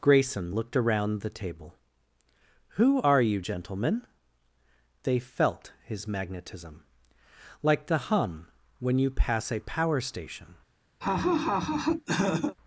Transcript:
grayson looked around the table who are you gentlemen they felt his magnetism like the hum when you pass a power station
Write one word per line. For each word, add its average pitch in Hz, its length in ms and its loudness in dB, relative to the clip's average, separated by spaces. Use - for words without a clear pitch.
grayson 131 540 4
looked 117 240 -2
around 107 420 0
the 107 100 -6
table 82 460 -10
who 269 240 4
are 143 220 6
you 104 200 2
gentlemen 101 640 -2
they 127 160 2
felt 127 520 -2
his 110 240 -8
magnetism 87 760 -8
like 151 240 2
the 151 240 -2
hum 95 380 0
when 127 180 0
you 135 140 2
pass 113 400 0
a 110 80 -2
power 160 400 -2
station 85 560 -12